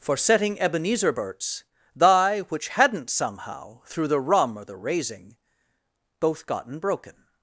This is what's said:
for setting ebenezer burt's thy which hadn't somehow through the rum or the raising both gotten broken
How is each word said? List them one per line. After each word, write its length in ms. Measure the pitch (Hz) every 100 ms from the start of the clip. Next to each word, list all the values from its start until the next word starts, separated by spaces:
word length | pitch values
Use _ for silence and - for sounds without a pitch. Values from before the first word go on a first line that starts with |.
for 160 | - 139
setting 420 | - 220 208 202
ebenezer 540 | 180 160 175 233 190
burt's 540 | 120 98 - - - _ _ _
thy 440 | 131 175 185 190 208
which 300 | 180 156 -
hadn't 420 | - 269 202 123
somehow 680 | - 127 98 113 135 104 117
through 220 | - 170 151
the 140 | 143
rum 360 | 131 190 131 104
or 80 |
the 120 | 101 95
raising 600 | 113 175 120 98 98 117 _ _ _ _ _ _ _ _
both 260 | 160 156 -
gotten 320 | 104 120 147
broken 360 | 196 175 - - _ _